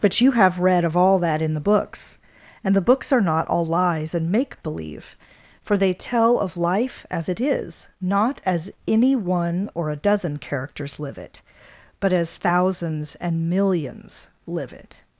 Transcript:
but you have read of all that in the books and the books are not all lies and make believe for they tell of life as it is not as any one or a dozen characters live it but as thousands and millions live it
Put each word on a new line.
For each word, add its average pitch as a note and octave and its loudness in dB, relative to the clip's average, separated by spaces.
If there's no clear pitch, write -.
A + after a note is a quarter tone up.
but - 2
you B3+ 6
have F#3+ 4
read F3+ 4
of D#3+ 0
all F#3+ 6
that D#3+ 0
in D#3 0
the D#3 -2
books - -2
and G3 2
the F#3+ 4
books B3 2
are B3 4
not D#3+ 0
all E3+ 0
lies E3 0
and E3 -2
make B3 -2
believe - -10
for G#3 0
they F#3+ 2
tell A#3 2
of F3+ -4
life F#3 -2
as E3 -4
it F3+ -4
is - -4
not G3+ 0
as F3 -2
any A#3 4
one F3+ 0
or D#3 -2
a D3+ -4
dozen F3+ 0
characters C#3+ -6
live C#3 -8
it - -16
but F#3 2
as E3+ 0
thousands F3 0
and E3 -2
millions F3+ -2
live E3 -6
it - -20